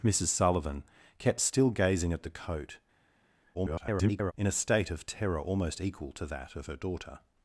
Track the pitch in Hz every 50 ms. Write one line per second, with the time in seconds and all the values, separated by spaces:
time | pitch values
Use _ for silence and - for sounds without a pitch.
0 | - 113 101 - 92 82 - - 98 90 90 87 73 76 71 71 69 _ _ -
1 | - - _ _ - - - - - - - 131 135 127 107 - 95 92 95 87
2 | 87 85 85 78 - 82 - - - - 82 78 69 - - - _ _ _ _
3 | _ _ _ _ _ _ _ _ _ _ _ 87 95 92 85 82 - - 107 92
4 | 92 107 101 95 104 92 - - 101 98 92 - - - 117 110 95 - 85 76
5 | - - - - 110 98 87 78 73 85 95 98 95 90 - - 85 98 92 -
6 | 78 67 - - - 71 76 67 67 - - - 73 - 73 69 - 92 90 80
7 | - - - - _ _ _ _